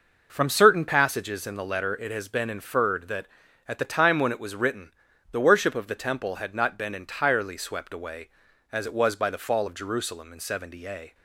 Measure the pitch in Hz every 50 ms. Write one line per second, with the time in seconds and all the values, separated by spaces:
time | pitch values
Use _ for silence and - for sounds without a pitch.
0 | _ _ _ _ _ _ - - 143 139 - - 202 214 190 175 156 - 147 143
1 | 139 131 - 123 98 104 104 95 - 117 101 101 95 95 95 95 95 98 101 -
2 | 117 107 110 110 98 - - 120 117 113 107 101 - - - 131 117 104 95 87
3 | 85 90 107 95 95 _ - - _ _ _ _ _ - 117 - 127 - - -
4 | 160 170 165 156 139 120 117 - 117 101 101 101 117 135 131 104 87 80 _ _
5 | _ _ _ _ _ - - 120 123 160 202 208 - 170 - 123 101 - - -
6 | - 127 131 127 - 98 92 90 110 98 98 110 117 123 - - 104 104 101 92
7 | 92 - - - 143 143 131 113 101 95 90 85 - - 104 87 - - - 85
8 | 87 82 80 82 80 _ _ _ _ _ _ _ _ _ - 110 101 92 95 113
9 | 117 113 98 - 107 101 92 87 - - 117 113 104 95 87 87 98 98 113 120
10 | 117 - 90 82 80 82 82 82 - - 104 95 90 85 87 87 87 95 101 87
11 | 82 - _ _